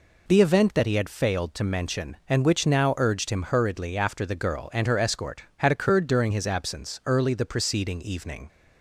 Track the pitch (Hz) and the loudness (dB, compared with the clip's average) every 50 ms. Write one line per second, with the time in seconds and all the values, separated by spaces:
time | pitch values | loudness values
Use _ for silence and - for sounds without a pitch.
0 | _ _ _ _ _ - 180 202 202 156 175 196 214 202 - 151 117 113 104 104 | _ _ _ _ _ 4 6 6 8 6 6 4 4 4 4 0 0 2 0 0
1 | 101 - - - - 110 95 90 87 82 _ - 110 95 92 92 90 85 - - | -2 -2 -2 -2 0 0 0 0 -2 -4 _ -4 -2 -2 0 -2 -4 -4 -6 -6
2 | 82 69 69 - _ - 131 135 131 156 170 - - 156 143 135 139 135 131 - | -8 -8 -12 -16 _ 0 0 2 4 2 2 2 2 2 2 2 2 0 0 2
3 | 131 113 104 98 - - 110 95 87 - - 123 117 104 92 - 87 87 90 101 | 0 0 0 -2 -4 -4 -4 -4 -2 0 0 0 0 0 -2 -4 -6 -6 -2 -2
4 | 101 101 - - 107 90 104 82 - 92 78 67 - - - 117 110 113 120 101 | -2 -2 -2 -4 -4 -4 -4 -2 -2 -4 -4 -4 -8 -6 -4 -2 0 0 2 2
5 | 110 113 - - 98 - - - - _ _ - - 139 143 - - - 196 190 | 0 -2 -2 -4 -6 -10 -10 -12 -20 _ _ 0 2 2 2 2 2 2 2 2
6 | 170 127 131 123 120 110 104 104 92 104 98 90 - - - 76 - - - - | 2 2 2 2 2 2 0 -2 -2 -2 -4 -4 -4 -6 -10 -10 -12 -12 -14 -8
7 | _ - 131 131 131 131 127 101 123 - - 120 - - - 107 95 90 90 87 | _ 0 0 2 2 0 0 -2 -4 -4 -2 -4 -2 -2 -2 -2 -2 -2 -4 -8
8 | - 101 95 85 - 85 73 - - - _ _ _ _ _ _ | -6 -6 -8 -6 -6 -10 -10 -10 -14 -18 _ _ _ _ _ _